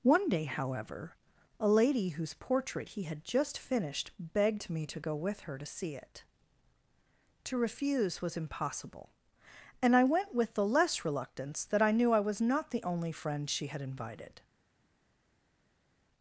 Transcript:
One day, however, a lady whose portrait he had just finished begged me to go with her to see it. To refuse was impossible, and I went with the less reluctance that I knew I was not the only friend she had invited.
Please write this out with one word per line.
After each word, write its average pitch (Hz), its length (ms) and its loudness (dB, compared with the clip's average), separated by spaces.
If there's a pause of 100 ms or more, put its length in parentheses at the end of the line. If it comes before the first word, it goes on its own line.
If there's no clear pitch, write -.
One 339 260 6
day, 160 160 2
however, 131 680 -6 (440)
a 214 80 2
lady 220 420 4
whose 156 240 -4
portrait - 560 -2
he 202 140 -8
had 151 200 -8
just - 360 -2
finished 185 580 -4
begged 208 500 0
me 160 200 -4
to - 120 -10
go 156 160 -4
with 175 280 -4
her 135 180 -10
to 147 60 -8
see 151 320 -8
it. - 280 -16 (1200)
To 254 120 -2
refuse 240 640 0
was 175 160 -4
impossible, - 720 -6 (720)
and 254 140 6
I 254 80 8
went 330 320 2
with 233 180 0
the 202 120 2
less 277 380 2
reluctance 143 600 -6
that 208 180 2
I 214 80 6
knew 233 220 4
I 220 80 6
was 202 200 -2
not 254 300 0
the 240 140 -4
only 170 280 -2
friend 147 380 -4
she - 180 -4
had 139 140 -6
invited. 127 600 -10 (1800)